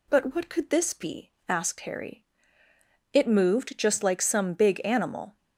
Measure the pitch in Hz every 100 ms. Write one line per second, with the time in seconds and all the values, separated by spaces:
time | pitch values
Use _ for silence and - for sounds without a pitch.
0 | _ 285 262 339 - 339 - 320 330 -
1 | 160 - - _ - 175 170 - - -
2 | - - _ _ _ _ _ _ _ _
3 | _ 285 233 208 180 220 - - 214 -
4 | 196 185 - 214 190 170 208 180 196 240
5 | 170 - 202 _ _